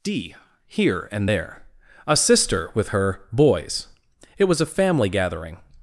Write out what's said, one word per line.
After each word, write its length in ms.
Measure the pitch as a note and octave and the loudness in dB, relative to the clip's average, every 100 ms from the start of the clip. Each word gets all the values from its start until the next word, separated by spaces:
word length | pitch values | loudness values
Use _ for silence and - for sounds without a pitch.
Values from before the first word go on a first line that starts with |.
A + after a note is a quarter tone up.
D.; 320 | G3+ F3+ E2+ - _ _ | -6 -6 -8 -16 _ _
here 420 | _ - F#3 F2+ - | _ 0 0 0 -6
and 180 | G#2 G2+ | -4 0
there 380 | G2+ D#2 - - - _ - - | 0 -4 -16 -20 -20 _ -14 -2
a 100 | D3+ | 0
Sister 540 | - A#3 - F#2 E2 | 4 2 2 -4 -2
with 160 | A2+ G2+ | -4 -2
her 320 | G2+ G2 F#2+ - | 0 -2 -4 -6
"boys." 580 | A2+ D3 F2 - - - - _ _ - - | 2 4 4 -2 -10 -10 -20 _ _ -20 -2
It 60 | |
was 160 | G3 D#3+ | 0 2
a 60 | D#3 | 0
family 440 | - F#3+ D#3+ G2+ | 0 0 2 0
gathering. 480 | F#2+ F#2 E2+ E2 E2 - - | 0 -2 -6 -12 -16 -20 -20